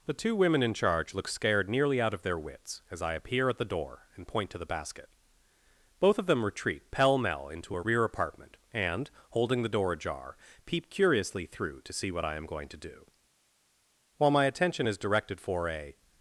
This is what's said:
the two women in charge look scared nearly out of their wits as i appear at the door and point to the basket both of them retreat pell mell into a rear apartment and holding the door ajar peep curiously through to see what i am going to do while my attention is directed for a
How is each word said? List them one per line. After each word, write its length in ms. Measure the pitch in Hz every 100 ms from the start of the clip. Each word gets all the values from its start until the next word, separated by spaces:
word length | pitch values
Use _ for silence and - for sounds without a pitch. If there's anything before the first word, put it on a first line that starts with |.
| -
the 60 |
two 220 | 147 226
women 280 | 220 180 156
in 100 | 120
charge 400 | 104 104 82 80
look 140 | 95 -
scared 420 | - 110 104 95
nearly 320 | 123 143 131
out 120 | 110
of 100 | 101
their 160 | 95 85
wits 420 | 76 67 - - _
as 120 | 87
i 120 | 82
appear 360 | 80 - 123 131
at 80 | 117
the 80 |
door 420 | 110 87 67 62 -
and 120 | - 87
point 220 | 113 95
to 80 | 87
the 80 |
basket 440 | 85 82 73 - - _ _ _ _ _ _ _ _ _
both 180 | 185 208
of 80 |
them 180 | 185 135
retreat 460 | 104 - - 73 _
pell 300 | - 135 135
mell 300 | 107 73 69
into 260 | 82 -
a 80 | 92
rear 240 | 98 117
apartment 540 | 110 - 80 - 69 - _
and 380 | 113 90 90 143 - -
holding 340 | 117 117 123
the 120 | 113 104
door 180 | 92
ajar 440 | 82 90 69 65 - - - -
peep 220 | 170 -
curiously 580 | - 190 120 92 98 85
through 360 | - 90 67
to 100 | -
see 200 | - 98
what 120 | 85
i 120 | 80 78
am 100 | 78
going 220 | 78 73
to 80 | 76
do 300 | 82 76 78 _ _ _ _ _ _ _ _ _ _ _
while 120 | 147
my 160 | 143 139
attention 420 | - 180 156 123
is 120 | 98
directed 420 | 104 107 - 92
for 260 | - 90 85
a 300 | 78 73 - _ _